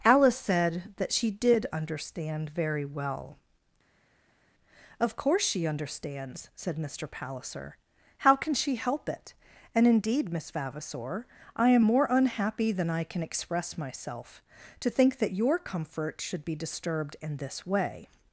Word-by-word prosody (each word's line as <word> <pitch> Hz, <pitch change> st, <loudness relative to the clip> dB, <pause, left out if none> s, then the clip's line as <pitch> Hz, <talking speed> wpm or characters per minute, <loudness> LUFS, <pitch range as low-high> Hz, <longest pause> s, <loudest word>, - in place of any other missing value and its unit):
Alice 255 Hz, +1 st, +8 dB
said 180 Hz, -2 st, 0 dB
that -, -, -2 dB
she 230 Hz, -, +3 dB
did 230 Hz, +2 st, +3 dB
understand 155 Hz, 0 st, -5 dB
very 150 Hz, -2 st, -2 dB
well. 140 Hz, -1 st, -6 dB, 1.6 s
"Of 235 Hz, -1 st, +1 dB
course 340 Hz, +9 st, +2 dB
she 180 Hz, -, +2 dB
understands," 145 Hz, -3 st, -5 dB
said 170 Hz, -4 st, -5 dB
Mister 155 Hz, 0 st, -5 dB
Palliser. 130 Hz, -2 st, -9 dB, 0.4 s
"How 270 Hz, -1 st, +8 dB
can 305 Hz, +3 st, -2 dB
she 275 Hz, 0 st, +1 dB
help 250 Hz, +5 st, -2 dB
it? -, -, -7 dB, 0.4 s
And, 230 Hz, +1 st, +7 dB
indeed, 225 Hz, -, +3 dB
Miss 165 Hz, -, -5 dB
Vavasor, 150 Hz, -, -6 dB, 0.3 s
I 235 Hz, +2 st, +5 dB
am 245 Hz, -2 st, +8 dB
more 240 Hz, +6 st, +5 dB
unhappy 225 Hz, -4 st, +2 dB
than 180 Hz, -4 st, -1 dB
I 165 Hz, 0 st, -1 dB
can 170 Hz, +1 st, -5 dB
express 170 Hz, +2 st, -2 dB
myself, 135 Hz, -5 st, -8 dB, 0.4 s
to 245 Hz, -, +1 dB
think 260 Hz, +1 st, +4 dB
that 215 Hz, -5 st, 0 dB
your 250 Hz, -, +2 dB
comfort 160 Hz, -, -6 dB
should 175 Hz, -5 st, -5 dB
be 165 Hz, -2 st, -4 dB
disturbed 155 Hz, -1 st, -3 dB
in 155 Hz, -2 st, -5 dB
this 140 Hz, -1 st, -7 dB
way." 195 Hz, +2 st, -2 dB
175 Hz, 145 wpm, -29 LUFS, 155-235 Hz, 1.6 s, Alice